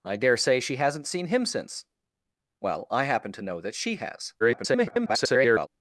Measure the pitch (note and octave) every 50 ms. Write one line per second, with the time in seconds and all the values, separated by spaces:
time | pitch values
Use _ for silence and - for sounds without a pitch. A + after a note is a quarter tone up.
0 | _ F#2+ G2+ G#2 A#2+ B2+ A#2+ A2+ - C#3+ B2+ B2+ - - C#3 C3 C#3 C#3+ D3 D#3
1 | C#3+ - - F3+ F3+ D#3+ A3 B3+ B3 - - A2 - - - - - _ _ _
2 | _ _ _ _ _ _ _ _ _ _ _ _ - F#2+ D#2+ D#2+ - _ G#2+ B2
3 | C#3 C#3 C3 A2 - G#2+ F#2+ - G2+ F#2+ F2+ E2+ E2+ G2+ - - - A#3 A3 F3
4 | - - - - - - _ _ A3 A#3 A#3+ - - - C4+ B3 A#3+ - - A#3+
5 | A#3+ G#3+ A3 - - - C3+ B2 - A#2+ A2+ G2+ D2+ - _ _